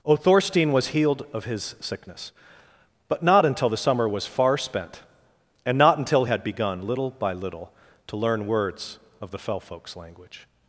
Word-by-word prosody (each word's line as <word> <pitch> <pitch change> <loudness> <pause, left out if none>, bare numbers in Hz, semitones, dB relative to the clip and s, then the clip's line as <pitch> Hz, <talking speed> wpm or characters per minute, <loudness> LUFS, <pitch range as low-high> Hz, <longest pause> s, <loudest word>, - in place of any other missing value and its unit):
O 150 0 +6
Thorstein 185 0 +4
was 130 -2 +2
healed 145 -1 0
of 110 -1 -7
his 110 -4 -6
sickness; - - -10 0.8
but - - -3
not 185 +3 +7
until 130 -4 +1
the 110 - -3
summer 120 -1 +1
was 105 -1 -4
far 130 +1 +2
spent, 130 -1 -7 0.6
and 125 +1 0
not 150 +2 +7
until 130 -2 +2
had 115 -3 -2
begun, 100 -3 -4
little 130 +2 -3
by 105 -7 -4
little, 90 -2 -10 0.4
to 105 - -9
learn 110 -1 -1
words 110 -2 -3 0.2
of - - -13
the - - -10
fell - - -6
folk's - - -15
language. 85 +1 -19
125 Hz, 175 wpm, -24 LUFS, 105-145 Hz, 0.8 s, not